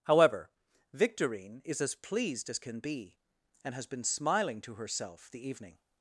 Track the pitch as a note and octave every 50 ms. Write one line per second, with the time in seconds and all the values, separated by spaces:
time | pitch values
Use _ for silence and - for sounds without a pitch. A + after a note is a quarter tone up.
0 | _ - D#3 E3 E3 C#3+ A2+ F2+ D#2 - _ _ _ _ _ _ _ _ - C3+
1 | G3+ A#3+ - - E3+ B2+ A2 G2 F#2 G2+ A2 C3 _ - D3 - D3 C3 - _
2 | - - F#3+ A#3 B3+ F#3 C3 G#2 - - A#2 - - B2+ A2+ A#2 A2+ D3 D3+ C3
3 | G2+ F2 _ _ _ _ _ _ _ _ _ _ - C#3 B2 C3 A#2+ - C#3 B2
4 | A2+ - - - D3 D3+ F3+ G#3+ G#3 D#3 A2+ A2 - B2+ A2 G#2 A2+ G#2 - -
5 | A2+ F#2+ E2+ - - - - A#2+ B2 C3+ C3 - A2 F2+ D#2 _ _ _ _ _